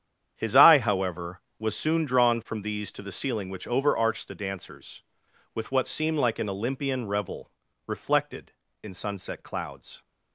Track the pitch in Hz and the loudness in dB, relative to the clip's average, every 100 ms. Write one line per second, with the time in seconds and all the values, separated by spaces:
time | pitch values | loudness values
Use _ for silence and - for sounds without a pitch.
0 | _ _ _ _ 113 123 160 147 110 98 | _ _ _ _ 2 8 10 8 4 2
1 | 95 85 87 90 _ _ 110 - 151 165 | 0 -2 -8 -10 _ _ -4 -2 0 0
2 | 147 127 120 117 - 110 101 104 104 - | 2 4 4 4 -2 -4 -4 -4 -6 -8
3 | 98 - 135 113 92 95 - 123 143 123 | -8 -4 -2 -2 -4 -6 -2 0 2 2
4 | 113 110 - 90 98 98 - 71 - - | 2 0 -10 -6 -6 -6 -10 -16 -14 -18
5 | _ _ _ _ _ - 110 135 123 - | _ _ _ _ _ -6 0 0 0 -2
6 | 156 156 123 113 110 98 117 135 139 131 | 0 2 0 0 -4 0 -2 -2 -4 -2
7 | 107 104 98 76 - _ _ _ - 107 | 0 -2 -2 -8 -10 _ _ _ -8 -8
8 | - 147 - 80 - _ _ _ 107 92 | 2 0 0 -14 -14 _ _ _ -12 -6
9 | 107 98 - 90 - 95 80 69 - - | -6 -4 -6 -8 -6 -6 -6 -10 -16 -18
10 | _ _ _ | _ _ _